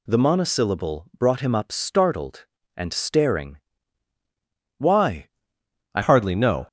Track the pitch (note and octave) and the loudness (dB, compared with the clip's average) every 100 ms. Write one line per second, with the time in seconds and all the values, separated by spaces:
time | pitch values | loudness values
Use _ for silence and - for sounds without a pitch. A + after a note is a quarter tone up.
0 | - A2+ C#3 F#3 E3+ - A2 F2+ E2 D2+ | 0 2 2 2 0 0 0 0 -4 -6
1 | - - B2 B2+ B2+ A2 - - - G3+ | -12 -2 0 0 -2 -2 -4 -10 -4 0
2 | F#3 E2 C2+ - _ _ _ - F2 - | 0 -2 -10 -14 _ _ _ -10 -8 -6
3 | - D3+ D3 F2 C#2 C#2+ _ _ _ _ | -2 0 2 -2 -6 -16 _ _ _ _
4 | _ _ _ _ _ _ _ _ D3 G#3 | _ _ _ _ _ _ _ _ 2 2
5 | F3 D#2+ - _ _ _ _ _ _ - | 2 -4 -14 _ _ _ _ _ _ -4
6 | G2+ C3+ G2 F2+ B2 D2 B1 | 4 4 4 0 0 0 -4